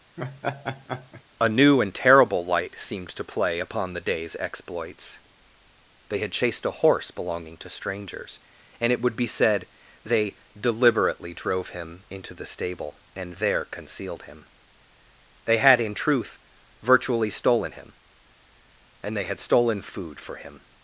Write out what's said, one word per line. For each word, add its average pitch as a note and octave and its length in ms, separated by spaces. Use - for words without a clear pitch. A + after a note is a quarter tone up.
A A2+ 100
new C3 340
and G2 100
terrible A2 540
light F2 320
seemed F#2 300
to - 160
play F2+ 340
upon F#2 340
the F2 80
day's E2+ 360
exploits; - 840
they G#2 80
had G2 160
chased - 320
a G2+ 160
horse C3+ 300
belonging E2+ 480
to F#2 100
strangers, - 680
and A#2 100
it A#2 120
would A#2 120
be A#2+ 120
said G#2+ 400
they G#2+ 340
deliberately G#2 760
drove F#2 420
him E2+ 320
into F#2+ 240
the E2 140
stable E2 500
and F2+ 200
there F#2 300
concealed E2+ 580
him. D2+ 240
They A#2 140
had, B2+ 200
in G#2+ 140
truth, C3 460
virtually A#2+ 480
stolen G#2 440
him, - 240
and G#2+ 140
they G2 80
had F#2+ 160
stolen A#2+ 400
food E2 400
for C#2+ 160
him. D2 240